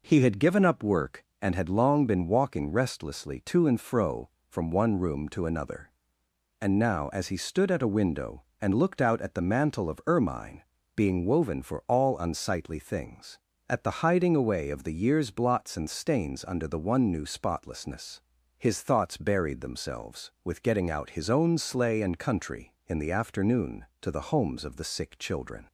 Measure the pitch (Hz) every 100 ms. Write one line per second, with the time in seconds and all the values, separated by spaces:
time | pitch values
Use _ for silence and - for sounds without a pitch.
0 | - 156 127 98 160 196 185 143 104 90
1 | 67 - _ _ 101 87 82 101 131 147
2 | 127 92 85 113 139 - 73 98 131 -
3 | 76 - 76 67 - 175 160 113 - 120
4 | 87 57 62 _ _ - 82 87 113 98
5 | 87 71 78 - 82 82 69 - - _
6 | _ _ _ _ _ _ 98 98 117 87
7 | 71 98 90 92 - - 190 - 120 104
8 | 95 71 60 71 _ _ 101 104 185 -
9 | 120 113 92 - 87 117 151 - 85 76
10 | - 170 92 62 52 - _ _ _ -
11 | 101 92 90 151 131 67 - 76 - 123
12 | 135 78 85 80 - 90 - - - 92
13 | 57 57 - - _ _ - 120 107 -
14 | 165 180 180 156 117 92 71 73 67 80
15 | 113 156 123 104 123 123 - - 78 -
16 | - 139 76 67 85 87 78 82 82 127
17 | 117 82 76 - 101 80 - - - 67
18 | - - _ _ _ _ 123 98 - 123
19 | 90 - 92 98 80 62 64 62 - 60
20 | 55 - - _ 90 78 117 104 87 78
21 | 71 - 78 131 170 165 - 127 120 110
22 | 98 87 - 104 - 57 60 _ - 82
23 | 76 95 113 - 98 123 73 52 - _
24 | - 73 - 151 90 62 73 - 80 -
25 | 80 - - 82 62 55 -